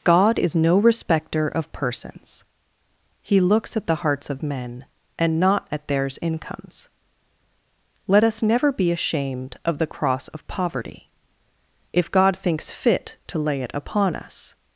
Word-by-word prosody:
God 190 +6 +5
is 165 - 0
no 165 +2 +5
respecter 165 -8 +3
of 160 +1 -4
persons. 125 -3 -5 0.8
He 200 - +3
looks 210 +5 +2
at 215 - -3
the 165 - +2
hearts 150 -4 -2
of 140 -1 -5
men, 125 -3 -6 0.3
and 165 -1 +2
not 190 +3 +3
at 150 0 -6
theirs 135 -1 -1
incomes. 160 -1 -6 1.2
Let 205 +3 +6
us 225 -1 +2
never 240 +6 +3
be 185 -9 +1
ashamed 135 -6 -3
of 170 -3 -1
the 160 - 0
cross 130 -2 -2
of 155 - -14
poverty, 175 -10 -5 0.8
if 175 -1 +2
God 190 0 +5
thinks 175 -5 -2
fit - - 0
to - - -5
lay 150 -3 -1
it 125 - -6
upon 185 +5 0
us. - - -8
165 Hz, 150 wpm, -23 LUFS, 145-190 Hz, 1.2 s, Let